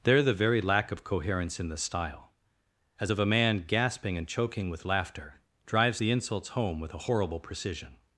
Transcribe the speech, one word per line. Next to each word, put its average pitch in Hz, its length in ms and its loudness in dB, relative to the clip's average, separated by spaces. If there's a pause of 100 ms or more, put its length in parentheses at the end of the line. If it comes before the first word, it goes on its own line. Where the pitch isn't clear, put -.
There 135 200 6
the 135 100 4
very 110 280 4
lack 98 300 2
of 82 120 -8
coherence 90 560 -2
in 87 100 -4
the 78 80 -6
style, 82 540 -6 (680)
as 104 120 -2
of 104 100 0
a 104 60 4
man 107 420 2
gasping 107 500 0
and 82 80 -4
choking 107 440 -4
with 82 160 -8
laughter, - 560 -4 (240)
drives 113 340 2
the 110 140 0
insults 113 400 -2
home 92 300 -2
with 78 120 -8
a - 160 -8
horrible 95 320 0
precision. 82 600 -8 (200)